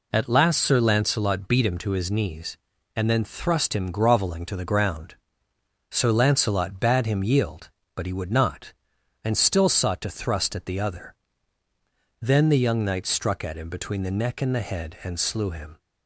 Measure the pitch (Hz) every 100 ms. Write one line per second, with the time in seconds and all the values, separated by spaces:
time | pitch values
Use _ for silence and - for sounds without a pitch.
0 | _ 110 110 123 170 156 - 131 113 104
1 | 104 - 101 98 95 123 113 87 101 95
2 | 87 107 101 80 82 - _ _ _ -
3 | 110 113 107 - - 165 - 104 92 90
4 | 113 117 92 82 85 95 90 104 104 78
5 | 80 - _ _ _ _ _ _ _ -
6 | 120 110 135 139 - 101 90 98 117 127
7 | 113 101 98 139 85 - - _ _ -
8 | 85 92 90 120 110 - - _ _ _
9 | _ _ 113 110 - 190 190 - 120 90
10 | 95 - - 98 - 110 - 92 107 90
11 | - _ _ _ _ _ _ _ _ _
12 | _ _ 113 139 156 143 123 117 104 92
13 | - - 113 98 85 80 82 87 - 101
14 | 95 98 120 - 131 127 104 92 80 -
15 | 92 85 - 110 101 80 76 76 _ _